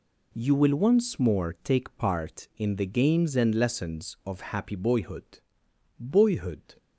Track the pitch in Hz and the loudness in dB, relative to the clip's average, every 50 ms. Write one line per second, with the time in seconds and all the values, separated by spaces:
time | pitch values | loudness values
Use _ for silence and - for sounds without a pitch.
0 | _ _ _ _ _ _ _ 117 117 135 143 143 147 143 143 147 196 226 247 240 | _ _ _ _ _ _ _ -6 0 0 2 4 4 4 4 2 4 4 4 4
1 | 240 - - - 127 117 104 95 87 82 87 _ _ - 135 131 - - _ _ | 2 -2 -2 2 2 4 4 2 0 -2 -6 _ _ 0 0 0 0 -6 _ _
2 | - 101 90 85 80 80 _ - - _ _ - 107 104 101 95 101 95 95 120 | -2 0 0 0 -4 -6 _ -18 -20 _ _ -4 -2 -2 0 -2 -4 -2 0 2
3 | 131 151 165 170 170 156 131 131 117 113 107 113 120 117 - - 95 82 82 80 | 2 2 2 2 0 0 0 2 2 2 2 2 0 -2 -2 -6 -6 -6 -6 -8
4 | 80 - - _ _ 95 95 90 - - - 104 - - 104 92 92 117 123 117 | -10 -14 -16 _ _ -12 -10 -10 -10 -6 -6 -6 -6 -6 -10 -4 0 0 0 0
5 | 95 - 90 73 _ _ - _ _ _ _ _ _ _ _ _ _ _ _ _ | -2 -4 -10 -12 _ _ -20 _ _ _ _ _ _ _ _ _ _ _ _ _
6 | 120 135 151 196 220 220 175 104 87 87 78 - _ - - _ _ _ _ | -12 0 2 4 4 4 2 -2 -4 -8 -8 -10 _ -20 -20 _ _ _ _